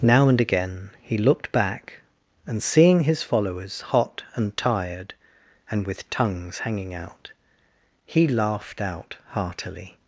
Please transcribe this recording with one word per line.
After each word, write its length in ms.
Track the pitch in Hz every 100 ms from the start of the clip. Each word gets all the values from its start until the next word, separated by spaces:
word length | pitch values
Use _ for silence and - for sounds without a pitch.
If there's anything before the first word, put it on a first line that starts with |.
Now 260 | 117 123 139
and 120 | 123
again, 480 | 113 92 92 92 98 -
he 140 | - 107
looked 340 | 113 - -
back 480 | 123 98 113 - - _ _ _ _ -
and, 160 | 110
seeing 380 | - 156 175 180
his 200 | 147 156
followers 600 | - 117 98 90 98 -
hot 420 | - 123 117 - -
and 240 | - 104 -
tired, 560 | 127 107 90 90 95 - _ _ _ _ -
and 160 | 107
with 240 | 98 92 -
tongues 500 | - 117 90 87 -
hanging 320 | 113 107 92
out, 360 | 87 87 - - _ _ _ _ _ _ _
he 240 | _ 165 165
laughed 520 | 117 107 104 - -
out 360 | 98 87 - - _
heartily. 680 | 110 90 90 - 85 92 _